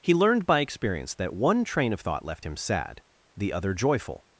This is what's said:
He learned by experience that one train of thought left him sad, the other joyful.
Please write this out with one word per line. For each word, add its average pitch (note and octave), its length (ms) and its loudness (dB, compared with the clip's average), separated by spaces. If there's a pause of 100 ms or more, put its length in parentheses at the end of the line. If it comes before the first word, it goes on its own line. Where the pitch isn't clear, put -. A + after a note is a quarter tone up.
He E3+ 140 4
learned G3+ 320 4
by D3+ 140 4
experience F2+ 540 -4
that F#2 200 -4
one F3 320 2
train B2+ 260 0
of G#2 80 -2
thought - 260 -4
left D#2 220 -10
him D2+ 120 -8
sad, D2+ 460 -4 (340)
the G2+ 160 -4
other F#2+ 200 -2
joyful. A2 540 -2 (140)